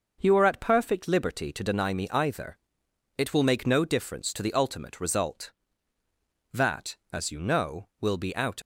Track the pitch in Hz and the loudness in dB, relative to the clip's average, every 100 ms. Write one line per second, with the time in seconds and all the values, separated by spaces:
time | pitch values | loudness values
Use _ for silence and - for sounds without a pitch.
0 | _ _ 196 196 196 - - 226 - 190 | _ _ 4 6 6 2 2 2 4 -4
1 | - 180 87 - 76 - 95 101 98 95 | 2 0 0 -6 -8 -4 -2 0 0 -2
2 | 98 131 156 - - - _ _ _ _ | -2 0 -2 -4 -12 -14 _ _ _ _
3 | _ - 135 156 131 127 123 131 160 127 | _ -6 0 2 4 2 4 2 2 -2
4 | - 67 - - 104 131 135 - - - | -2 -8 -8 -4 -2 0 0 -4 -12 -6
5 | 87 104 82 - - _ _ _ _ _ | -2 0 -2 -6 -18 _ _ _ _ _
6 | _ _ _ _ _ 113 127 76 - - | _ _ _ _ _ -2 0 -2 -12 -16
7 | _ 87 - 73 92 160 80 78 104 _ | _ -8 -8 -6 -2 0 -2 -8 -14 _
8 | 107 95 95 92 127 - | -2 -2 -4 -4 -4 -4